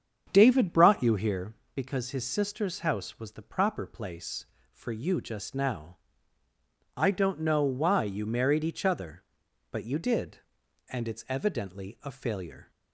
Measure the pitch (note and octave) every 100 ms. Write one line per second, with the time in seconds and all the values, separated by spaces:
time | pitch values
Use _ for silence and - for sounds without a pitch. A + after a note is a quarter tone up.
0 | _ _ - G3 A#3+ B3+ F#3 E3 F3 G#3
1 | A#2 G#2 G#2+ F#2+ F#2+ - _ - B2 C3
2 | B2 C3+ - - G3+ - G3+ - E3+ A2
3 | - - A2 - - - G#3 G#3+ F#2 -
4 | G2+ E2 - - - _ _ _ - A2
5 | D3 E3 - G#2+ - C3+ C#3 F#2 E2 F2+
6 | _ _ _ _ _ _ _ _ _ -
7 | F3+ G3 G3 D3+ D#3+ D3+ C#3+ B2+ D#3+ G3
8 | G#2+ G2 G#2+ A#2 C3 D3+ D#3 - G3 D3
9 | E2 D#2+ _ _ _ _ _ A2+ G2+ D3
10 | B3 G3+ E2+ - _ _ _ _ _ B2+
11 | A2+ A2 - C3 G3 D3 G2 F#2 F#2+ -
12 | C#3 - B2 G2+ E2+ C2+ - _ _